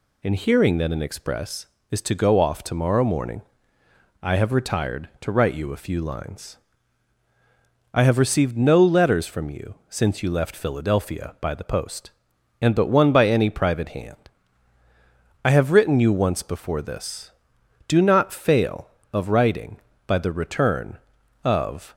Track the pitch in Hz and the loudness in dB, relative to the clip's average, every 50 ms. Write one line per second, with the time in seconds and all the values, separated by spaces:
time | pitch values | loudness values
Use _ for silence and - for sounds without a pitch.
0 | _ _ _ _ - 98 101 95 - 226 233 226 196 117 87 82 82 80 82 78 | _ _ _ _ -4 -4 -4 -2 0 2 2 4 4 4 2 2 0 -2 -2 -4
1 | 76 71 - - _ - 64 58 92 - - - - _ _ _ _ _ 107 104 | -4 -6 -8 -10 _ -8 -6 -6 -8 -10 -12 -14 -14 _ _ _ _ _ -8 -8
2 | _ - 107 87 104 101 110 98 85 73 73 - - - 85 82 82 85 98 117 | _ -6 -4 0 2 2 4 4 2 0 -2 -8 -10 -10 -6 -4 -2 -2 0 0
3 | 127 117 90 71 60 60 57 - - _ _ _ _ _ _ _ _ _ _ _ | 0 0 -2 -4 -4 -8 -10 -12 -14 _ _ _ _ _ _ _ _ _ _ _
4 | _ _ _ _ - 92 92 95 107 113 127 131 127 - - 85 73 64 60 71 | _ _ _ _ -2 0 0 0 2 2 0 -2 -2 -2 -4 -4 -4 -4 -6 -8
5 | 78 - _ _ - - 101 120 120 92 67 78 73 69 69 - - - 90 85 | -10 -14 _ _ -8 -2 2 2 2 2 0 -4 -8 -8 -8 -10 -8 -6 -4 -4
6 | 80 76 67 57 - - 95 - - - - _ _ _ _ _ _ _ _ _ | -4 -4 -8 -8 -10 -14 -16 -16 -18 -20 -20 _ _ _ _ _ _ _ _ _
7 | _ _ _ _ _ _ _ _ _ _ _ _ _ _ _ _ _ _ - 127 | _ _ _ _ _ _ _ _ _ _ _ _ _ _ _ _ _ _ 0 4
8 | 127 131 120 123 131 - - 151 139 127 117 117 123 143 156 175 185 180 165 180 | 4 4 6 4 2 2 2 0 0 0 2 2 4 4 6 6 6 6 6 2
9 | 180 151 104 85 80 - - 87 78 73 73 - - - - _ _ _ - - | 4 4 2 0 -2 -4 -8 -8 -8 -8 -10 -12 -14 -16 -18 _ _ _ -4 0
10 | 117 104 95 - - 90 87 85 82 - - - - 76 69 71 73 101 104 104 | 0 0 0 -2 -4 -4 -2 -2 -4 -4 -8 -8 -8 -8 -8 -6 -2 -2 -2 -2
11 | - - 80 - - - - _ - 78 73 - - - - 92 - - - - | -2 -4 -12 -10 -12 -14 -12 _ -6 -6 -6 -6 -8 -4 -4 -4 -4 -6 -14 -18
12 | _ - _ _ _ _ _ _ _ _ _ _ 117 120 110 110 95 - 117 147 | _ -20 _ _ _ _ _ _ _ _ _ _ 0 2 2 2 0 2 4 4
13 | 151 147 131 135 117 104 113 113 110 107 - - 98 90 85 80 80 - - 65 | 4 6 6 4 4 4 4 2 2 0 0 0 -2 -2 0 -2 -6 -8 -10 -14
14 | 58 - - _ _ - _ _ _ _ _ _ _ _ _ _ _ _ _ _ | -14 -14 -20 _ _ -20 _ _ _ _ _ _ _ _ _ _ _ _ _ _
15 | _ _ _ _ _ _ _ _ - 131 139 147 135 135 170 208 214 170 147 127 | _ _ _ _ _ _ _ _ 0 4 4 4 4 6 4 4 4 6 2 4
16 | 117 113 104 92 98 92 90 - - - 90 - - - 85 76 73 - - - | 4 4 4 4 2 0 0 -4 -6 -8 -10 -10 -6 -6 -6 -6 -6 -8 -12 -12
17 | - - - - - - _ _ _ _ _ _ _ _ _ _ _ - 156 165 | -12 -14 -14 -14 -18 -20 _ _ _ _ _ _ _ _ _ _ _ 0 2 4
18 | 185 196 190 190 - - - - - - 156 123 90 - 50 - - _ _ _ | 4 6 4 4 2 -2 -8 -4 0 2 2 2 2 -2 -4 -12 -16 _ _ _
19 | _ _ - 104 90 101 104 117 123 117 92 73 55 57 - - _ _ _ _ | _ _ -6 -4 -2 0 2 2 2 2 0 -2 -10 -14 -16 -20 _ _ _ _
20 | _ - 95 90 82 92 82 87 82 - - - 143 117 82 64 55 50 - - | _ -2 -2 0 0 -2 -4 -4 -8 -6 -2 -2 0 0 0 -2 -6 -10 -16 -18
21 | _ _ _ _ _ _ _ _ - 127 110 85 58 52 65 78 - - - | _ _ _ _ _ _ _ _ -2 0 0 0 -2 -4 -8 -12 -16 -20 -20